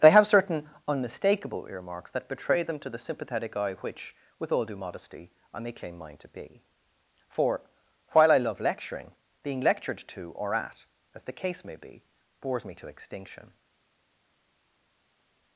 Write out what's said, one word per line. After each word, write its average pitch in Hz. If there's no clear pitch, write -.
They 156
have 208
certain 180
unmistakable 135
earmarks 90
that -
betray 143
them 156
to 139
the 117
sympathetic 120
eye 101
which, -
with 165
all 127
due 104
modesty, 90
I -
may 117
claim 87
mine 80
to -
be; -
for, 120
while 160
I 143
love 117
lecturing, 95
being 135
lectured 139
to 87
or 101
at, -
as -
the -
case 180
may 82
be, 67
bores 131
me 95
to -
extinction. -